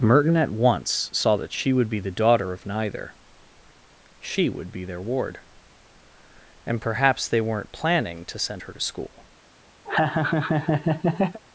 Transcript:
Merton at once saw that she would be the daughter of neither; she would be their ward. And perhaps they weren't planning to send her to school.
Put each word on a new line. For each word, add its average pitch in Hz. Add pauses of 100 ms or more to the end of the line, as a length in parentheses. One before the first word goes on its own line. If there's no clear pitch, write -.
Merton 143
at 160
once 110
saw 107
that -
she -
would 123
be 110
the 95
daughter 107
of -
neither; 104 (1040)
she -
would 90
be 92
their 90
ward. 110 (1300)
And 117
perhaps 127
they 117
weren't 110
planning 104
to -
send 98
her -
to -
school. - (2250)